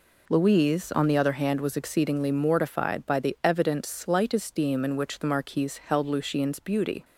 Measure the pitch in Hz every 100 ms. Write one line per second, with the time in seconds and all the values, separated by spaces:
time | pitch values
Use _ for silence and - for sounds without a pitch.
0 | _ _ _ 165 190 196 147 165 - 156
1 | 151 143 143 139 139 143 143 147 - -
2 | 151 143 143 143 151 165 160 - - -
3 | - 139 139 - 170 170 160 147 - -
4 | - 180 226 220 - - 143 131 135 139
5 | 143 - 151 143 - 143 139 - - 147
6 | 143 143 - 147 139 143 - 214 180 -
7 | -